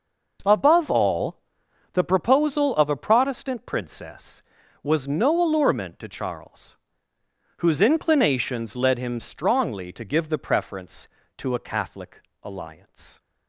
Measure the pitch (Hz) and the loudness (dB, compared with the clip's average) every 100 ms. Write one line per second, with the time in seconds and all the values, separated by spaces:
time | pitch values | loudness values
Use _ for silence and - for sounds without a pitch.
0 | _ _ _ _ 196 208 285 339 180 123 | _ _ _ _ 2 4 6 4 4 2
1 | 101 87 120 - _ _ _ _ _ - | 2 2 -4 -6 _ _ _ _ _ -2
2 | - 185 - 269 302 294 285 151 143 143 | 2 0 4 2 2 0 0 2 0 0
3 | - 226 269 254 - 247 - 123 87 - | 2 2 2 -4 -8 -8 -4 -6 -6 -12
4 | 82 - - - _ _ _ _ 143 156 | -14 -14 -18 -18 _ _ _ _ -2 -2
5 | 135 151 247 339 339 302 294 117 92 87 | 0 0 2 2 2 2 2 0 -4 -10
6 | 110 - 101 80 80 - - _ _ _ | -14 -6 -6 -6 -14 -20 -20 _ _ _
7 | _ _ _ _ _ _ 170 143 214 311 | _ _ _ _ _ _ 0 4 2 2
8 | - 302 175 127 - 120 113 123 131 123 | 2 2 4 0 -2 -4 -4 0 0 0
9 | 123 120 - - 175 262 180 101 90 - | -2 -6 -8 -4 0 0 0 -4 -8 -10
10 | 101 151 156 147 - 113 - 98 92 - | -2 -2 -2 -6 0 0 0 -12 -12 -18
11 | - _ _ - 135 123 - 107 95 98 | -20 _ _ -8 -4 -4 -2 -4 -4 -10
12 | 90 - _ _ 107 98 82 80 95 - | -16 -16 _ _ -12 -10 -12 -16 _ -20
13 | - - _ _ | -20 -20 _ _